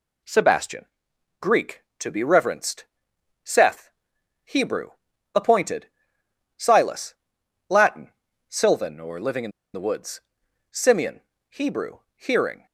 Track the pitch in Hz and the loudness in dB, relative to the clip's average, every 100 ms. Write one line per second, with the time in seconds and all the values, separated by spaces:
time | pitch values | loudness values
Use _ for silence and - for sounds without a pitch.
0 | _ _ - 220 160 80 - - _ _ | _ _ -2 2 4 2 -2 -14 _ _
1 | _ _ _ _ 170 214 - - _ _ | _ _ _ _ 0 0 0 -18 _ _
2 | - 104 127 175 120 78 - - _ _ | -8 -6 2 2 2 -6 -10 -12 _ _
3 | _ _ _ _ - - 143 - _ _ | _ _ _ _ -2 4 4 2 _ _
4 | _ _ _ _ _ 277 240 95 - _ | _ _ _ _ _ -4 -4 -6 -10 _
5 | _ _ _ 202 202 226 - 78 _ _ | _ _ _ -2 2 0 0 -8 _ _
6 | _ _ _ _ _ _ - 214 110 - | _ _ _ _ _ _ 4 4 4 -6
7 | - _ _ _ _ _ _ 202 208 - | -14 _ _ _ _ _ _ 2 2 0
8 | 69 _ _ _ _ - 214 151 90 76 | -20 _ _ _ _ 0 2 2 -2 -10
9 | 82 85 120 127 113 - _ 95 101 90 | -12 -6 -6 -6 -10 -14 _ -8 -4 -4
10 | - - _ _ _ _ _ - - 214 | -8 -18 _ _ _ _ _ -2 2 2
11 | 104 - _ _ _ - 277 120 80 - | -2 -10 _ _ _ -8 -6 -6 -10 -14
12 | _ _ - 226 101 52 _ | _ _ -2 -2 -2 -6 _